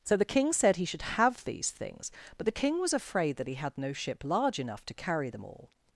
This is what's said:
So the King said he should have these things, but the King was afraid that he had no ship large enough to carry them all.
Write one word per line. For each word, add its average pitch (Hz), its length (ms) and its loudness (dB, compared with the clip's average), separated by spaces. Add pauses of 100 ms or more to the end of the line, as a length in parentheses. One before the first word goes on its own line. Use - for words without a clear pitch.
So 208 140 4
the 202 80 4
King 277 280 4
said 196 220 6
he 175 100 -2
should - 180 -6
have 240 400 4
these - 280 -4
things, - 400 -10 (260)
but - 80 -8
the 220 60 4
King 302 280 0
was 359 140 0
afraid 170 440 0
that 131 100 -4
he 131 80 -6
had 139 220 -6
no 139 160 -4
ship - 300 -6
large 208 360 0
enough 117 280 -6
to - 60 -12
carry 156 360 -2
them 104 160 -10
all. - 240 -16 (260)